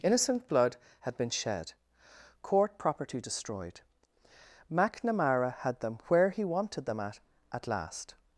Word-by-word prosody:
Innocent 250 +1 +4
blood 125 0 +4 0.2
had 125 -1 -6
been 120 -1 -1
shed, 120 - -2 0.7
court 200 +1 +3
property 145 -5 -2
destroyed. 95 -6 -6 0.9
McNamara 165 - +2
had 125 -1 -4
them 115 0 -4
where 175 +3 +7
he 200 +2 -3
wanted 180 -4 -2
them 110 -1 -3
at 100 0 -7 0.3
at - - -8
last. - - -5
150 Hz, 130 wpm, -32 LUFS, 120-200 Hz, 0.9 s, where